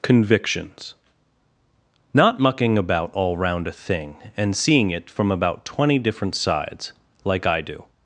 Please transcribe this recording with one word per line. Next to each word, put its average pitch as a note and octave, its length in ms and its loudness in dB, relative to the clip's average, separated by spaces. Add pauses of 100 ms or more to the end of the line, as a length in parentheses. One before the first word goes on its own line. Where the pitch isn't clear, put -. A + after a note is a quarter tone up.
Convictions. G#2 920 0 (1160)
Not F#3 280 4
mucking C3 360 2
about F2 380 0
all F#2 240 -2
round F2 300 -2
a E2 40 -6
thing D#2 440 -6 (200)
and G2+ 200 -2
seeing C3 340 2
it E2+ 220 -6
from G#2 180 0
about F2+ 340 0
twenty D3 360 0
different G#2+ 340 -2
sides - 580 -4 (320)
like F#2+ 220 -2
I E2 160 2
do. D2 240 -12 (200)